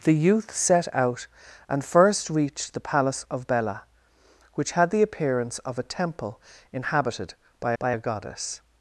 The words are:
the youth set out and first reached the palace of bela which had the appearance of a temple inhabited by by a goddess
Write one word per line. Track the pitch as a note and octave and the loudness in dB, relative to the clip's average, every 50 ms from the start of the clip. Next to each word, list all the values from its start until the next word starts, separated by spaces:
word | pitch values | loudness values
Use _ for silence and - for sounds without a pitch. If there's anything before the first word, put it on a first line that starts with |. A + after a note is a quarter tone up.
| - | 4
the | D#3+ D#3 | 4 2
youth | D3+ D#3 F3+ G#3+ A3+ G#3+ - - | 4 4 4 4 4 0 -4 -6
set | - - - F3+ F3 E3 - - | -4 2 4 4 2 2 0 0
out | C3 B2+ B2 A#2+ - - - _ _ - - - - - - | 0 2 2 0 -4 -12 -18 _ _ -20 -20 -20 -20 -6 -4
and | C#3 C#3+ - | -4 -4 -4
first | - - E3+ F#3 G#3 G3+ - - - | 4 6 6 6 6 4 0 -4 -2
reached | D#3 D#3 D3 C#3 _ - - - - | 0 0 0 0 _ -8 -12 -8 -8
the | A#2+ | -10
palace | - - - D3 C3 C3+ C3 - - _ | -6 0 0 2 2 2 -2 -4 -8 _
of | D#3 B2+ B2+ - | -8 -8 -2 -2
bela | B2+ A#2+ A2 G#2 G2 - - _ _ _ _ _ _ _ _ _ _ _ _ _ _ | 0 0 0 -2 -6 -8 -14 _ _ _ _ _ _ _ _ _ _ _ _ _ _
which | - C#3+ - | -4 -4 -2
had | - F3 F3 F3 | 2 2 2 4
the | G#3+ G#3+ G#3+ | 4 2 2
appearance | G#3 - - D#3+ C3+ B2+ B2 A#2+ A#2 - - | 2 2 -4 -2 0 0 0 -2 -4 -8 -10
of | _ C3 B2 | _ -8 -6
a | B2+ B2 | -6 -8
temple | _ - - F3+ E3+ D#3 - B2 G#2 G#2 _ _ - - - _ _ | _ -4 -4 -4 -4 -4 -6 -8 -8 -10 _ _ -20 -20 -20 _ _
inhabited | - C3 C3 - D#3 D3 C3 A#2+ - - F#2+ E2 - _ _ _ _ _ | -10 -8 -6 0 0 0 0 0 -4 -6 -10 -12 -12 _ _ _ _ _
by | - A#2+ A#2 - | -2 -2 -2 0
by | C3+ B2+ | 0 -2
a | A#2+ A2+ | -2 -2
goddess | - B2 A2 G2+ G2 - - - - - - - _ _ _ _ | -2 -4 -6 -6 -8 -12 -12 -10 -10 -10 -10 -14 _ _ _ _